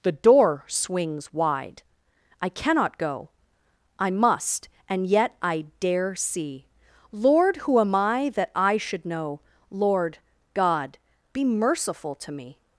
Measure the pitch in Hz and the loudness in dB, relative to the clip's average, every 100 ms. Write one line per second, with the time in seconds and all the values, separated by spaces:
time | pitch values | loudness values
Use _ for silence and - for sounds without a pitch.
0 | 185 151 226 277 202 139 - - - 185 | -4 4 6 8 6 0 -6 -6 -4 -4
1 | 165 151 - 151 160 135 - - _ _ | -4 -6 -8 -2 -2 -2 -8 -20 _ _
2 | _ _ _ _ 180 - 294 320 196 - | _ _ _ _ -10 -4 0 0 0 -4
3 | 156 135 - _ _ _ _ _ _ - | -6 -6 -12 _ _ _ _ _ _ -6
4 | 190 190 233 185 - - - _ _ 190 | -4 2 2 2 -2 -6 -8 _ _ -4
5 | 185 202 247 _ 175 160 151 _ 180 180 | 2 2 2 _ -4 -4 -6 _ -2 0
6 | 190 185 - 180 151 135 _ _ _ _ | -2 -4 -6 -6 -8 -10 _ _ _ _
7 | _ 208 247 311 370 349 - 247 202 196 | _ 0 4 6 4 0 2 2 4 2
8 | 208 247 277 214 185 - 190 214 - 185 | 2 0 -2 -2 -4 0 0 0 -4 -8
9 | 175 165 156 147 _ _ _ 196 202 190 | -6 -6 -6 -10 _ _ _ -2 0 0
10 | 170 160 _ _ _ - 185 160 139 - | -2 -6 _ _ _ 0 0 0 -4 -14
11 | _ _ _ 262 269 214 233 339 - 165 | _ _ _ -4 -2 0 0 0 -4 -6
12 | 156 139 - 143 123 147 _ | -10 -10 -12 -12 -14 -20 _